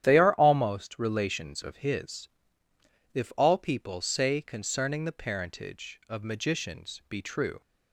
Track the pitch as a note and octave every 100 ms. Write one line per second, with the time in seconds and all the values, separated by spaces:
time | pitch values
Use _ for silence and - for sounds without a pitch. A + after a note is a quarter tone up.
0 | - D3 F#3 - D3+ C#3+ A2+ G2+ - -
1 | A2+ G#2+ G2 - D#2 C#2+ - - C#3 A#2+
2 | - - - _ _ _ _ _ _ _
3 | _ C3+ A#2 - D3 F#3+ - B2+ - F2+
4 | - - C3+ D3 - G#2+ G2+ - C3+ D3
5 | D#3+ - A#2+ G2 F2 - G2 F#2 - -
6 | _ A2 A2 A2 D3+ E3 - D#2+ - -
7 | _ G#2 - - A2 - _ _ _